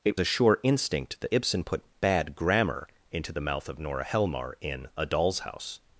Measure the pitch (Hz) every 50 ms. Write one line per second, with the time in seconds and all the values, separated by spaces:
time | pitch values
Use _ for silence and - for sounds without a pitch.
0 | _ 107 101 - 90 - - - 123 110 104 - - 131 139 135 - - - 71
1 | 65 - - _ - - - 123 123 - - 95 87 - - - - _ _ _
2 | - 98 95 87 78 73 71 - 85 85 98 113 110 85 - - - - _ _
3 | _ _ - 85 80 - 85 76 73 73 71 73 - - 73 80 78 73 69 65
4 | 65 - - 110 104 90 69 64 62 64 - _ - 76 67 65 67 67 _ -
5 | 78 73 - 78 85 92 92 - - - - - - - - - _ _ _